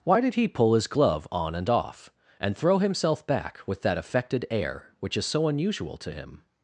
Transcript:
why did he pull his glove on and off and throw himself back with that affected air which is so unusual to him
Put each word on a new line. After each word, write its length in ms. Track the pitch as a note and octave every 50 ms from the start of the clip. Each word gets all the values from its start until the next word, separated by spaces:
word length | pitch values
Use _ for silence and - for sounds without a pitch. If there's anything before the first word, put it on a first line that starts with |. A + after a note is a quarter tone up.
| _
why 160 | D#3+ F#3+ A#3
did 140 | B3+ C4 G3+
he 140 | A#3 A#3+
pull 260 | - _ - A#2 A2+ A2+
his 140 | A2+ A2
glove 400 | - - C#3 C#3+ A2+ D#2+ D#2 D#2+ -
on 220 | F2 F2 E2 D#2+ D#2+
and 160 | F2 F#2 G#2+
off 400 | A#2+ G#2+ - - - - - - _ _ _ _ _ _
and 180 | - G2+ G2+
throw 220 | - D3+ E3+ G3 F#3
himself 460 | G3+ G3+ F#3+ - - D#3+ D3+ - -
back 320 | - C#3+ G#2+ - - _ - -
with 160 | - G2 - -
that 140 | G#2+ F2+
affected 480 | E2 E2+ - - B2+ - - - A#2+ - -
air 440 | A2+ G#2+ E2+ C#2 C2 - - - _ _
which 160 | - F#2+ -
is 100 | A2 F#2
so 220 | - - D3+ D#3+ D#3
unusual 480 | D3 C#3+ D#3+ G#3 G3+ - F#2 D#2 - -
to 140 | - -
him 300 | D2+ D2+ C2+ - - - _ _ _ _